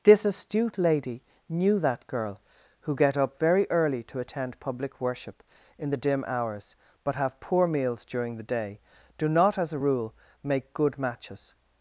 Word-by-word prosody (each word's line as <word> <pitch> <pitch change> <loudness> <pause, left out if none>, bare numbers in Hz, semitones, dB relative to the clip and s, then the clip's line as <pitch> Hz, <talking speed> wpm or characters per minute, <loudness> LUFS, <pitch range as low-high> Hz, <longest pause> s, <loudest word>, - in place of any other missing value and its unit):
This 210 0 +10
astute 210 +2 +1
lady 145 -8 +1 0.2
knew 190 +5 +3
that 135 -8 -1
girl 110 -8 -5 0.4
who 150 - -3
get 140 0 +4
up 135 0 0
very 175 +5 +4
early 155 -8 +2
to 130 - -9
attend 125 0 -5
public 135 0 -6
worship 125 -1 -5 0.4
in 145 - -4
the 140 - 0
dim 140 -1 0
hours, 115 -5 -4 0.3
but 140 -2 -2
have 135 -1 -2
poor 180 -1 +3
meals 130 -8 -1
during 120 -2 -4
the 110 - -10
day, 110 -4 -4 0.4
do 155 - 0
not 180 +6 +5
as 165 -3 -1
a 145 - -3
rule 130 -5 0 0.3
make 135 -1 -2
good 145 -2 +1
matches. 120 -6 -6
140 Hz, 175 wpm, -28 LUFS, 125-160 Hz, 0.4 s, This